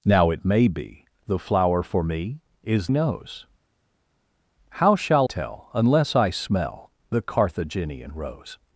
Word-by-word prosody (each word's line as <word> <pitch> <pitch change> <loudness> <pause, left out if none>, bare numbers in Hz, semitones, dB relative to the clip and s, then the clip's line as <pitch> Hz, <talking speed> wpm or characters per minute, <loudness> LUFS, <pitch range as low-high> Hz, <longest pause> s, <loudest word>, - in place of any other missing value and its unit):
Now 95 -5 +6
it 80 - -7
may 110 +5 +5
be, 85 - -8 0.2
the 95 - 0
flower 90 -2 +1
for 90 0 -2
me 85 - -5 0.2
Is 110 -2 -1
nose; 150 +2 -2 1.2
How 205 +4 +4
shall 150 -8 +3
tell, 130 - -5
unless 130 +6 +3
I 120 -6 +4
smell 90 - -4 0.2
The - - 0
Carthaginian 75 -5 -3
rose? 75 -1 -11
100 Hz, 130 wpm, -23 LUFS, 85-130 Hz, 1.2 s, Now